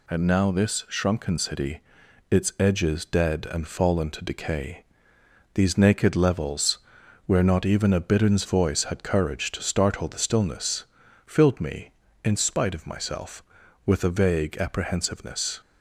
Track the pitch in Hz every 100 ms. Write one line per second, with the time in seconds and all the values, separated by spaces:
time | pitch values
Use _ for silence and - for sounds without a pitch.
0 | - 85 87 92 98 92 107 - - -
1 | 98 107 - 80 - 73 69 80 _ _
2 | - _ _ 95 - - 98 98 82 78
3 | - 87 82 78 - 85 78 - 90 85
4 | 78 - - - - 78 67 85 _ _
5 | _ _ _ _ _ - 95 101 101 101
6 | 98 85 90 87 73 71 - - _ -
7 | - - - 92 92 90 98 101 104 90
8 | - 101 107 101 - 92 85 71 - 85
9 | - 101 80 65 - - - - 98 -
10 | 80 - - 113 95 60 - - - _
11 | _ _ _ - 151 - 76 - - _
12 | _ _ 113 104 - - 110 82 - -
13 | - - - - _ _ - _ - 92
14 | 90 87 95 82 78 - 82 - 87 87
15 | - - - - - - _ _